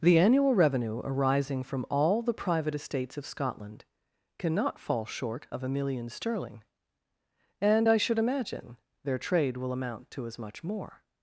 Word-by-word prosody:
The 170 Hz, +1 st, +8 dB
annual 260 Hz, +9 st, +6 dB
revenue 130 Hz, -, +3 dB
arising 135 Hz, 0 st, +1 dB
from 130 Hz, -1 st, -4 dB
all 160 Hz, +11 st, +3 dB
the 235 Hz, 0 st, +1 dB
private 160 Hz, -7 st, -1 dB
estates 140 Hz, -2 st, -4 dB
of 145 Hz, -, -6 dB
Scotland 110 Hz, -8 st, -6 dB, 0.5 s
cannot 165 Hz, -1 st, 0 dB
fall 115 Hz, -2 st, -2 dB
short 120 Hz, +3 st, -5 dB
of 130 Hz, -, -6 dB
a 130 Hz, -, -2 dB
million 135 Hz, -3 st, -2 dB
sterling; 160 Hz, -, -5 dB, 1.0 s
and, 215 Hz, +2 st, +5 dB
I 225 Hz, 0 st, +7 dB
should 225 Hz, +2 st, +2 dB
imagine, 225 Hz, -, -2 dB, 0.3 s
their 135 Hz, -2 st, -1 dB
trade 145 Hz, -6 st, +1 dB
will 125 Hz, 0 st, -3 dB
amount 125 Hz, -1 st, -6 dB
to 130 Hz, -, -7 dB
as 115 Hz, +1 st, -9 dB
much 105 Hz, +5 st, -10 dB
more. 205 Hz, +5 st, -7 dB
140 Hz, 160 wpm, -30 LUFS, 125-185 Hz, 1.0 s, The